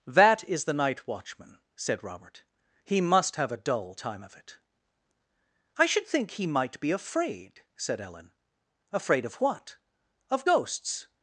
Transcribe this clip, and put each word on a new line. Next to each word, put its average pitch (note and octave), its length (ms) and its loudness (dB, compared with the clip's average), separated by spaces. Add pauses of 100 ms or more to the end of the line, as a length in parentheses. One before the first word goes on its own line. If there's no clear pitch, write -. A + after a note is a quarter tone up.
"That G#3 380 6
is E3 180 -4
the D#3 100 -2
night C#3+ 340 0
watchman," - 520 -10 (160)
said - 280 -4
Robert. F#2 400 -14 (400)
"He G3 180 0
must F3+ 340 4
have C3+ 160 -2
a A#2+ 60 -6
dull G2+ 360 -2
time G2+ 300 -10
of G2 120 -20
it." - 220 -20 (1200)
"I D#4 80 6
should G#4+ 220 0
think A#3 240 0
he G3 160 -4
might C3 320 0
be D3 120 -2
afraid," F#3+ 720 -6 (160)
said A2 240 -6
Ellen. F2 300 -14 (600)
"Afraid C#3+ 340 0
of A#2 100 -8
what?" - 420 -2 (540)
"Of C4+ 140 -2
ghosts." - 640 0 (140)